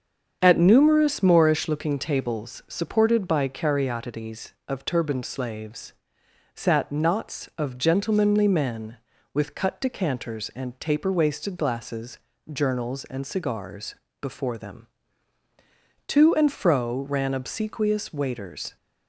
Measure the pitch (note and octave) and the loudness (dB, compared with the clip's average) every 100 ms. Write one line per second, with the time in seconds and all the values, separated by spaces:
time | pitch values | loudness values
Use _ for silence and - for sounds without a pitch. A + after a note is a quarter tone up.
0 | _ _ _ _ F3+ F3+ F3 B3 D4+ D4+ | _ _ _ _ 4 6 8 8 6 4
1 | - - F#3 E3+ D#3 D#3 - D3+ D3+ C#3+ | 2 2 4 6 6 2 -2 -4 -2 -2
2 | - C#3 A#2+ A2+ A2 - _ - E3 - | 0 -2 0 -6 -8 -16 _ -8 -2 2
3 | A3 A#3 F#3+ D#3 C#3 - D#3 C#3+ C3+ A#2 | 4 2 2 0 0 -2 0 0 0 -2
4 | A#2+ A2+ A2 A2+ - _ - C3 - E3+ | -6 -8 -8 -10 -14 _ -8 -6 0 0
5 | D3+ C3 A#2+ - A#2+ A2 A2 G#2+ - _ | 0 -2 -4 -6 -6 -6 -10 -12 -18 _
6 | _ _ _ _ _ - - D3+ - D3 | _ _ _ _ _ -2 2 2 2 0
7 | E3 G3+ - - - - C#3+ B2+ D#3+ F#3 | 2 0 -4 -14 -14 -6 -6 0 2 2
8 | G3 G#3 G#3 G#3 G#3 F3 C3+ A2+ A2 - | 2 2 4 4 4 2 0 -4 -10 -12
9 | _ _ _ D3+ D3 - F#3+ - B3+ - | _ _ _ -4 -4 -2 -4 -2 -6 -2
10 | E3+ B2+ - A2 - B2 B2+ - - D3 | -2 -2 -4 -8 -8 -8 -8 -6 -2 -2
11 | F#3+ F#3 D3+ D3 G3+ F3+ C#3+ A#2 - A2+ | 0 2 0 0 -8 -2 -2 -2 -6 -8
12 | A#2+ - _ _ - D3 C#3 B2+ A#2+ C3+ | -8 -16 _ _ -12 -2 0 0 -4 -6
13 | - C3 C#3 F#3+ D#3 A2 F#2+ F#2+ - - | -8 -8 -6 -4 -4 -4 -8 -12 -14 -16
14 | _ _ C3+ - C3 A2+ G2+ E2+ - _ | _ _ -10 -4 -4 -4 -10 -14 -20 _
15 | _ _ _ _ _ _ _ _ _ _ | _ _ _ _ _ _ _ _ _ _
16 | - C#4+ D#4 D#4 D4 - F#3 C3+ A#2+ B2+ | 0 4 6 6 0 2 2 2 0 -4
17 | C#3 C#3 C3+ C3+ B2+ - G#3+ - G#3+ G#3 | -2 -2 0 -2 -6 -6 -6 -2 0 0
18 | - D3 C3+ A#2 F#2+ D2+ - _ _ _ | -4 -4 -4 -4 -10 -10 -12 _ _ _